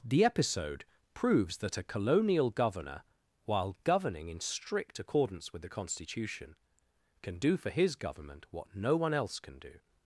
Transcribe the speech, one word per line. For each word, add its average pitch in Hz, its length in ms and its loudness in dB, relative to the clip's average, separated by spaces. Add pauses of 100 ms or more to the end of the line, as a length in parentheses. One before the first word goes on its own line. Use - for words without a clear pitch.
The 135 220 6
episode 76 580 0 (300)
proves 131 440 4
that - 200 -2
a 92 60 -4
colonial 156 680 4
governor, 92 540 -2 (420)
while 98 380 0
governing 120 460 0
in 82 100 -8
strict - 580 -6
accordance 101 560 0
with 85 80 -12
the - 80 -12
constitution, - 840 -8 (680)
can 90 160 -6
do 147 180 4
for - 140 -4
his 170 260 2
government 73 540 -10
what 82 260 -10
no 113 200 2
one 160 180 0
else 135 260 -2
can 67 200 -14
do. - 200 -16 (260)